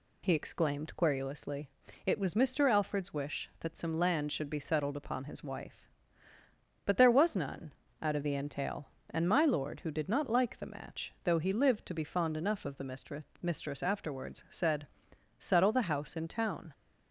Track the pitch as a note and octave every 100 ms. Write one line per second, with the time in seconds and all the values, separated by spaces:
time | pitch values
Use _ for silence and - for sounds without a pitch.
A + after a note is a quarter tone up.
0 | _ _ - D#3+ - - D#3 D3 D#3 -
1 | D#3+ C3+ C3+ C#3+ - C#3+ D3 _ - -
2 | - F3 F#3+ G3+ C4 - C#4+ G#3 F#3+ G3+
3 | F3+ D3+ C#3+ - - _ E3 - E3 D#3+
4 | F3+ E3 D3 - D3 D3 - D#3 C#3+ C#3+
5 | - C#3 C3+ C3+ C#3+ C3+ - - - _
6 | _ _ - - _ _ _ _ - G3
7 | B3+ A#3+ E4 F#3+ C#3+ - D3 - _ _
8 | D#3 D3 D3 C#3 C#3+ - C3+ - C#3+ _
9 | - E3 E3+ A#3 D#4+ E3 C3 C#3+ D#3+ D3+
10 | D3 A#3+ D4 A#3+ B3+ - - - - -
11 | - - - E3+ F3 G#3 C#4 G#3+ - E3
12 | D3+ F3+ D#3+ D#3 F#3 G#3+ D3 C#3 C3+ C3
13 | - C#3+ - - F3 D#3+ - C#3 - G#3
14 | E3 C3+ C3 C3+ - - E3 D3 D3 _
15 | _ - _ _ - F3 G3 A#3 F3+ D3
16 | D3 E3 E3 - A3 D#3+ - - _ _
17 | _